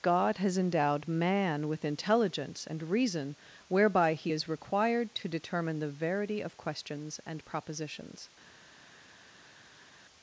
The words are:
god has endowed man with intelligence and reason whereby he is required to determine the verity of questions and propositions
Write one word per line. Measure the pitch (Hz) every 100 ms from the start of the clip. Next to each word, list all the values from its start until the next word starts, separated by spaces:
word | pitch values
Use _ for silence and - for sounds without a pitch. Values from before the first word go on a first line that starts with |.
god | 180 175 202 208
has | 190 180
endowed | 185 165 147 147 160
man | 165 170 196 190 147 151
with | 156
intelligence | 151 147 190 233 202 160 131 - -
and | 160 160
reason | 208 254 170 139 147 - - -
whereby | 185 214 190 165
he | 156 170
is | 156 160
required | 156 - 196 226 233 226 -
to | 180
determine | 160 - 175 165 156
the | 151
verity | 143 165 196 208 208
of | 170 -
questions | 165 147 - 147 151 - -
and | 156
propositions | - 156 - 156 151 - - - - - - - - - - - - - - - - - - - - - - -